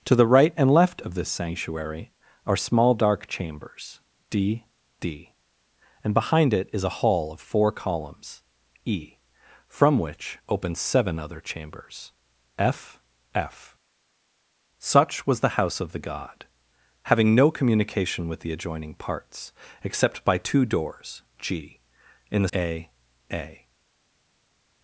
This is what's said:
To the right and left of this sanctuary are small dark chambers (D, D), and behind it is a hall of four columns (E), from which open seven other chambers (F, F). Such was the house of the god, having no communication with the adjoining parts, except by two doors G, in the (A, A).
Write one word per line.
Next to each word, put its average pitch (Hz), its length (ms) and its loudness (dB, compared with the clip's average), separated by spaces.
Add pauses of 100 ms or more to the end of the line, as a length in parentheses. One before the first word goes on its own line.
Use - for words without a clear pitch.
To 135 100 6
the 117 120 6
right 135 300 6
and 135 140 4
left 175 300 4
of 95 120 -10
this 90 160 -4
sanctuary 80 800 -6 (340)
are 98 120 2
small 123 360 2
dark 107 340 0
chambers - 720 -12 (300)
(D, 104 360 -2 (340)
D), 78 360 -8 (680)
and 104 100 -2
behind 135 400 4
it 95 200 0
is 98 100 -2
a - 180 -4
hall 87 300 2
of 78 80 -14
four 107 320 2
columns - 720 -8 (420)
(E), 95 340 -6 (500)
from 147 320 2
which - 400 -6 (100)
open 95 240 -2
seven 95 460 0
other 78 200 -10
chambers - 760 -14 (440)
(F, - 420 -4 (360)
F). - 420 -6 (1000)
Such - 480 2
was 123 140 0
the 117 140 0
house 92 240 -2
of 82 120 -6
the 78 140 -10
god, 73 420 -12 (560)
having 110 320 4
no 139 160 6
communication 107 760 0
with 82 120 -6
the 82 120 -6
adjoining 80 440 -8
parts, - 580 -10 (300)
except - 420 -2
by 92 140 4
two 135 260 2
doors 82 560 -6 (160)
G, - 420 -8 (520)
in 104 100 0
the 95 140 0
(A, 85 360 -4 (400)
A). 80 360 -10 (1160)